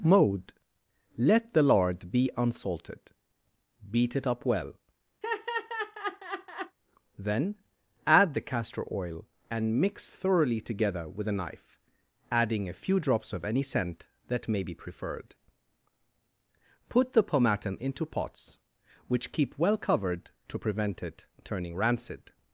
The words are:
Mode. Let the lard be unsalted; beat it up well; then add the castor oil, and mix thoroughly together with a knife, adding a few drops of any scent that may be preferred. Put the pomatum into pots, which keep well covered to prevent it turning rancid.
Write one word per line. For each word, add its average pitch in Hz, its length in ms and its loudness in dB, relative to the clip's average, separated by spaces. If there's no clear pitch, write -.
Mode. 151 500 4
Let 196 380 4
the 156 80 6
lard 92 500 4
be 127 240 2
unsalted; - 760 -4
beat 120 280 0
it 135 100 -2
up 123 220 0
well; 85 260 0
then 110 380 -2
add 160 280 6
the 117 60 0
castor 117 520 -4
oil, 85 320 -4
and 113 300 0
mix - 280 -2
thoroughly 151 520 0
together 98 480 -2
with 98 180 -6
a 104 60 0
knife, - 440 -6
adding 110 380 0
a 87 100 -8
few 190 220 0
drops 123 320 0
of 90 120 -6
any 117 180 0
scent 90 440 -4
that 123 200 -2
may 104 160 0
be 110 120 -6
preferred. - 600 -10
Put 254 220 2
the 214 100 6
pomatum 110 580 2
into 135 240 -4
pots, - 540 -8
which 123 240 -2
keep - 260 -2
well 202 220 2
covered 95 500 -2
to 107 100 -8
prevent 104 420 -2
it - 240 -8
turning 90 320 -6
rancid. 104 600 -2